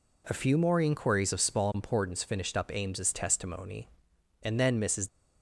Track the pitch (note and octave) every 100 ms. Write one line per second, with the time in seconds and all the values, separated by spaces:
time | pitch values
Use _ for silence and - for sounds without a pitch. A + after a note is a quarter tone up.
0 | _ _ - - C3+ D3 E3+ F3 D#3 D3
1 | C3 G2+ G2 G2+ - A2+ G2+ G#2 - A2+
2 | F#2+ F2+ - G2+ F2 G2 - G2+ G2 F#2
3 | F2+ - F2 - F#2 F2 F#2+ G#2 - -
4 | _ _ _ _ A2 A2+ C3 A2+ G2+ -
5 | F#2+ _ _ _